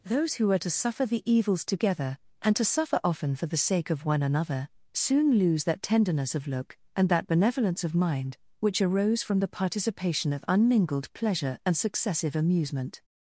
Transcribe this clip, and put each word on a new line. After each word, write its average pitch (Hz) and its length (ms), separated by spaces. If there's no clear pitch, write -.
Those 277 320
who 208 160
are 190 80
to 180 120
suffer 240 340
the 220 160
evils 208 320
together, 165 540
and 214 140
to 226 100
suffer - 380
often 156 320
for 131 100
the 151 120
sake 180 340
of 147 120
one 151 200
another, 143 460
soon 285 420
lose 175 300
that - 180
tenderness 180 500
of 143 140
look, 131 280
and 190 140
that 170 180
benevolence 190 560
of 160 100
mind, 147 440
which 208 200
arose 202 400
from 196 200
the 196 60
participation 185 840
of 143 140
unmingled 185 680
pleasure 170 540
and 175 100
successive 165 580
amusement. 156 680